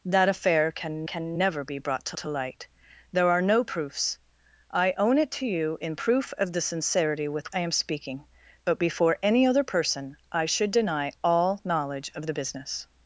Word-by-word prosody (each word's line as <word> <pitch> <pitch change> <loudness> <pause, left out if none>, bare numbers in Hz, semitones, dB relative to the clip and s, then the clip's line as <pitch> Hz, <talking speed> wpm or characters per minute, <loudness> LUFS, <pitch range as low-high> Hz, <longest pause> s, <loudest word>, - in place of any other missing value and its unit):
"That 190 +1 +5
affair 165 -5 +3
can 160 0 -6
can 165 +1 -5
never 180 -7 +1
be 140 0 -7
brought 135 -1 -3
to - - -5
to - - -6
light, 130 -3 -5 0.5
there 180 -1 +4
are 175 +1 +4
no 215 +5 +5
proofs. 155 - -2 0.5
I 185 +1 +2
own 235 +8 +4
it 305 -3 +2
to 265 -2 -3
you, 160 -6 -1
in 160 -1 -4
proof 250 - +1
of 185 -3 -1
the 175 - 0
sincerity 155 -2 0
with 150 +4 -6
I 185 - -1
am 170 -1 -2
speaking, 145 -4 -2 0.4
but 170 -2 +1
before 170 -1 +2
any 225 +6 +5
other 265 +2 +4
person 140 - -1
I 165 -1 0
should 205 +6 +2
deny 155 -11 +1
all 175 +4 +3
knowledge 145 -6 -2
of 155 -2 -8
the 155 - -3
business." 135 -2 -6
165 Hz, 190 wpm, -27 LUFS, 150-190 Hz, 0.5 s, That